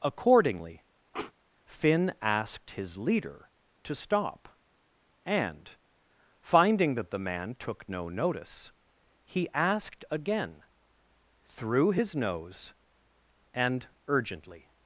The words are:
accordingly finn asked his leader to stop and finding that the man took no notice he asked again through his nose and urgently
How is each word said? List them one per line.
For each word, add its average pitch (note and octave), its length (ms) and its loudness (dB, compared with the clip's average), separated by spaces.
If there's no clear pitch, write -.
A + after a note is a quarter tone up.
accordingly C3+ 800 4
finn E3 560 2
asked G#2+ 500 -2
his F#2 260 -8
leader G#2+ 540 -4
to D3 120 -6
stop - 640 -4
and G#2 460 -2
finding F3 540 6
that A2 160 -4
the G2 80 -4
man F#2 400 -4
took - 280 -8
no F2+ 220 -6
notice G#2+ 600 -6
he F3+ 280 -4
asked F#3 580 -2
again D3+ 520 -4
through C3 460 0
his G3 240 -2
nose F2+ 580 -4
and B2 340 -2
urgently F#2 600 -4